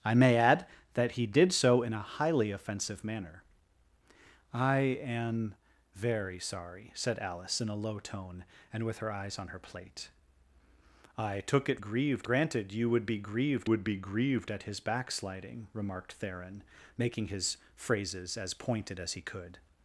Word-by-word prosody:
I 110 - +2
may 125 0 +9
add 115 0 +7 0.3
that 120 -1 +2
he 120 - 0
did 180 - +7
so 125 -6 +7
in 115 -2 -3
a 110 - -4
highly 150 -1 +1
offensive 100 0 -5
manner." 110 -7 -7 1.1
"I 130 +1 +3
am 115 -3 -2 0.4
very 100 -4 -2
sorry," 90 +4 -8
said 120 -3 -1
Alice, 90 +6 -2
in 115 - -2
a 105 - -5
low 105 0 -4
tone, 95 -3 -10 0.3
and 110 +1 -3
with 115 -1 -3
her 110 -1 -4
eyes 100 -1 -6
on 95 -3 -9
her - - -11
plate. - - -13 1.1
"I 100 -2 -2
took 140 +7 +2
it 135 - +1
grieved 120 +6 -1
granted 125 -5 +1
you 115 +2 +1
would 120 -2 +2
be 115 -2 0
grieved 115 +5 0
would 110 -3 +3
be 105 -2 0
grieved 110 +5 0
at 105 - -6
his 105 -2 -6
backsliding," 100 -2 -4
remarked 95 -4 -7
Theron, 95 0 -9 0.3
making 120 -3 -1
his 95 -2 -1 0.2
phrases 90 -3 -2
as 95 -1 -4
pointed 105 -6 -4
as 85 - -3
he - - -10
could. - - -11
110 Hz, 165 wpm, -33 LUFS, 100-120 Hz, 1.1 s, may